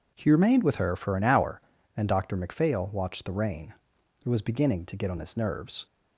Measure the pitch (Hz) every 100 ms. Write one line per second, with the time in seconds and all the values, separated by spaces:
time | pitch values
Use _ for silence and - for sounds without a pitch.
0 | _ - 151 156 202 262 180 - 90 90
1 | - 95 110 131 78 - _ _ _ -
2 | 104 98 - 95 90 - 160 110 101 101
3 | 92 - - 92 107 80 80 - _ _
4 | _ _ 127 120 110 120 147 90 85 95
5 | 98 85 78 - 107 71 - - - _
6 | _